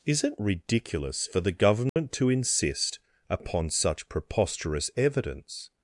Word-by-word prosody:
Is 150 -1 +2
it 140 -6 -1
ridiculous 90 -7 -2
for 95 - -1
the 100 - +1
government 120 - +3
to 130 -2 +2
insist 130 -1 +2 0.3
upon 80 -2 -3
such - - +1
preposterous 75 -2 -2
evidence 135 0 -2
115 Hz, 125 wpm, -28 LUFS, 85-135 Hz, 0.3 s, government